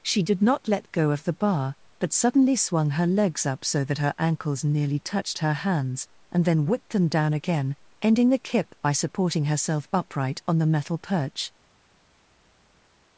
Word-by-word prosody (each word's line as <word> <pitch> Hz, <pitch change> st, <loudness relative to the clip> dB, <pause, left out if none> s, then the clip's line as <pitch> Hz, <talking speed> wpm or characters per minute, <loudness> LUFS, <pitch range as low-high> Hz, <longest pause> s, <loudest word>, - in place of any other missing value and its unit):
She 205 Hz, -, +2 dB
did 200 Hz, +3 st, 0 dB
not 250 Hz, +2 st, +3 dB
let 205 Hz, 0 st, -1 dB
go 155 Hz, -4 st, +2 dB
of 145 Hz, +1 st, -3 dB
the 175 Hz, -, -1 dB
bar, 155 Hz, -8 st, -1 dB, 0.2 s
but 180 Hz, -4 st, -1 dB
suddenly 260 Hz, +2 st, +5 dB
swung 160 Hz, -8 st, +2 dB
her 175 Hz, +4 st, +1 dB
legs 185 Hz, -4 st, +1 dB
up 135 Hz, -1 st, -3 dB
so 145 Hz, -3 st, +1 dB
that 145 Hz, +1 st, -3 dB
her 145 Hz, -1 st, 0 dB
ankles 155 Hz, -3 st, -1 dB
nearly 145 Hz, -1 st, 0 dB
touched 195 Hz, +5 st, -4 dB
her 155 Hz, -1 st, +1 dB
hands, 140 Hz, -6 st, -2 dB, 0.2 s
and 175 Hz, -1 st, +2 dB
then 160 Hz, -4 st, +3 dB
whipped 240 Hz, +4 st, -2 dB
them 180 Hz, -6 st, +3 dB
down 155 Hz, -1 st, +1 dB
again, 145 Hz, -3 st, -2 dB, 0.3 s
ending 225 Hz, +3 st, +5 dB
the 265 Hz, -, +4 dB
kip 230 Hz, -7 st, -2 dB
by 145 Hz, -, +2 dB
supporting 165 Hz, +1 st, 0 dB
herself 150 Hz, 0 st, -1 dB
upright 140 Hz, -7 st, -2 dB
on 170 Hz, -2 st, +2 dB
the 160 Hz, -, +2 dB
metal 155 Hz, +1 st, 0 dB
perch. 165 Hz, -5 st, -3 dB
160 Hz, 180 wpm, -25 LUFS, 145-195 Hz, 0.3 s, suddenly